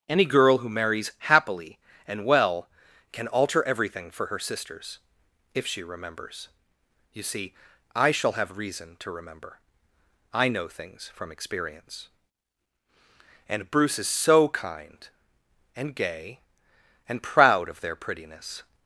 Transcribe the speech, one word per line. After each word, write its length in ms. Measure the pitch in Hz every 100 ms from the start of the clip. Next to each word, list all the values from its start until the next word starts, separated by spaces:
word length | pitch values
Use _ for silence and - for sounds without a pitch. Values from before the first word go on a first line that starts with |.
| -
Any 160 | 165
girl 340 | 170 135 131 131
who 100 | 120
marries 420 | 110 110 107 104 _
happily 600 | - 156 - 90 80 - _ - -
and 180 | 104
well 420 | 107 143 101 87 - _ _ _ _
can 160 | - 117
alter 360 | 120 143 165
everything 480 | 131 113 104 95 85
for 160 | - 95
her 120 | 101
sisters, 600 | - - - 82 - - _ _ _ _ _
if 120 | 131
she 180 | - -
remembers. 680 | 85 87 87 82 50 - - _ _ _ _ _ _
You 100 | 110
see, 300 | 101 107 95 _ - _ _
I 160 | - 143
shall 220 | 147 123
have 240 | 117 92 92
reason 380 | 104 87 85 85
to 120 | -
remember. 480 | 85 82 80 - - _ _ _ _ _ _ _
I 140 | 113 127
know 200 | 107 85
things 440 | - 85 - -
from 180 | - 85
experience. 760 | 78 - 95 82 76 _ - - _ _ _ _ _ _ _ _ _ _ _ _ _ -
And 200 | 104 95
Bruce 300 | 147 147 -
is 80 | 98
so 400 | - - 160 151
kind, 600 | - 92 78 76 - - _ _ _ _ _ _
and 180 | - 147
gay, 460 | 131 95 80 87 127 _ _ _ _ _ _ -
and 140 | 120
proud 460 | - - 135 98 85
of 140 | 82
their 140 | 85 82
prettiness. 680 | - 82 78 78 - - - _